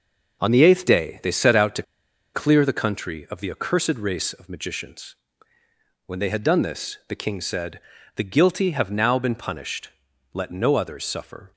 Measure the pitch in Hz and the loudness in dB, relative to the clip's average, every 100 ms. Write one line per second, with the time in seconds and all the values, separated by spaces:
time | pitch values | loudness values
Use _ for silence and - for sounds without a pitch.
0 | _ _ _ _ 104 123 165 185 - 98 | _ _ _ _ 2 8 8 6 4 2
1 | 78 - - - 127 110 104 - - _ | 2 -6 -4 2 4 6 2 -2 -12 _
2 | _ _ _ - 147 151 139 - 110 101 | _ _ _ -4 4 4 4 0 -2 -4
3 | - 80 73 95 95 80 - 175 - 127 | -8 -10 -10 -8 -8 -8 -2 -2 0 -2
4 | 101 87 - - - 87 90 - - - | -4 -4 -6 -8 -14 -10 -8 -8 -12 -16
5 | - - _ _ _ _ _ _ _ _ | -20 -20 _ _ _ _ _ _ _ _
6 | - 92 98 107 113 180 90 - - - | -10 -4 -2 0 2 2 0 -6 -12 -14
7 | _ 104 - 98 - 92 85 80 _ - | _ -6 -6 -6 -6 -6 -6 -12 _ -20
8 | - - 101 131 180 - 185 139 98 104 | -14 -8 -2 4 2 2 -2 0 -2 0
9 | 113 127 123 117 - 80 67 - - _ | 0 2 -2 -4 -6 -8 -8 -10 -12 _
10 | _ _ _ 95 92 90 120 131 87 73 | _ _ _ -8 -8 -2 0 0 -2 -8
11 | - 87 - - 101 | -8 -10 -10 -18 -18